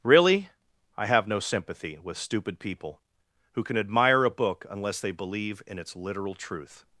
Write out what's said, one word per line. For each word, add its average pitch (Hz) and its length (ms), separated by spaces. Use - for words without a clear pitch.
Really, 180 460
I 104 80
have 110 220
no 107 120
sympathy 85 600
with 87 160
stupid 101 400
people 87 440
who 117 100
can 117 140
admire 120 460
a 120 80
book 101 380
unless 101 300
they 101 120
believe 101 560
in 98 100
its - 180
literal 95 380
truth.' - 520